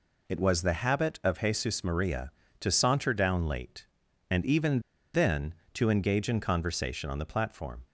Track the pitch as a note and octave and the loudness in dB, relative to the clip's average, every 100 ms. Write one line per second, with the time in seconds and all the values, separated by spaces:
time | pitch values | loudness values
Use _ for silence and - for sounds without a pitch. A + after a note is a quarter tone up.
0 | _ _ _ F2 F#2 F2 F2+ E2+ B2 C#3+ | _ _ _ 0 2 2 0 0 0 0
1 | D#3+ - F#2+ F2+ G#2+ G#2+ A#2 - F#2 E2+ | -2 -2 -2 0 -2 -2 -4 -2 -2 0
2 | F#2 C2 C2 _ _ _ G2+ - B2+ C#3 | 0 -2 -6 _ _ _ -2 2 2 2
3 | - G#2 F#2 F2+ D#2+ C2 B1 - - _ | 0 2 2 2 0 -4 -8 -18 -20 _
4 | _ _ _ F2+ - D#3 D3+ C3+ - _ | _ _ _ 0 2 2 2 0 -2 _
5 | _ E3 D3 D2+ D2 - _ - A2+ G#2 | _ 2 2 2 -2 -8 _ 0 2 4
6 | F#2+ G2+ G2+ A2 - F2 E2+ - B1+ - | 2 0 0 -2 0 0 0 -4 -6 -6
7 | D2 C#2+ - A2+ A2 - C#2 A#1 - | -6 -6 -4 -4 -4 -6 -10 -10 -14